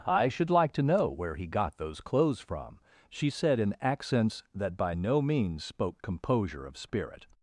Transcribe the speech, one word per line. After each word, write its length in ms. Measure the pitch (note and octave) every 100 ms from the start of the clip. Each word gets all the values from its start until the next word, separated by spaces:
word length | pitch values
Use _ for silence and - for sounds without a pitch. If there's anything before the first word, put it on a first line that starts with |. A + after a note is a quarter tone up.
I 240 | - F#3 A3
should 200 | - E3+
like 220 | F3 D#3
to 100 | -
know 260 | C#3 G3 B2
where 260 | C#2+ F2
he 120 | D2+ F2
got 300 | G2+ E2+ -
those 240 | D#2 D2+
clothes 380 | - B2+ D#3+ A#2+
from," 400 | - D#2+ A#1 - _ - _
she 200 | - D3
said 300 | - D#3+ B2
in 160 | G#2 -
accents 600 | C3 C#3 - A#2+ A2+ - _
that 220 | F#2+ G2 F2+
by 180 | F2+
no 280 | F2 G2 D3
means 420 | C#3 D3+ F#2 D#2+
spoke 380 | - - F#2+ -
composure 640 | - E2+ - B2 F#2+ D2
of 120 | C2+ D2+
spirit. 500 | - G#2+ B1+ - - _